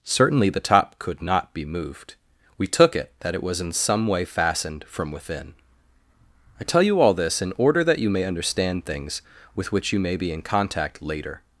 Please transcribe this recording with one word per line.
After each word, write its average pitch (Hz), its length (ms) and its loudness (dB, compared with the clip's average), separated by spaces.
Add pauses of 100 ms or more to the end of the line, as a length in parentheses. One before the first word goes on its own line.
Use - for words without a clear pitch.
Certainly 131 460 4
the 95 100 -2
top - 400 4
could - 220 -8
not 90 320 -2
be 78 120 -6
moved. 76 500 -10 (420)
We 98 100 -2
took - 280 4
it, - 160 -4 (100)
that 87 140 -4
it - 80 -4
was 90 180 -4
in 87 100 -4
some 110 360 0
way 90 180 0
fastened 80 640 -2
from 80 240 -6
within. 71 420 -10 (1040)
I - 40 -10
tell 170 200 2
you 202 180 2
all 110 120 8
this 82 280 -2
in 92 160 -4
order 156 260 4
that 160 160 2
you 110 100 0
may 95 140 0
understand 92 600 -2
things 73 360 -8 (340)
with - 160 -4
which 98 200 -2
you 104 80 0
may 92 160 0
be 87 160 -4
in 80 100 -6
contact 95 600 -2
later. 76 400 -8 (180)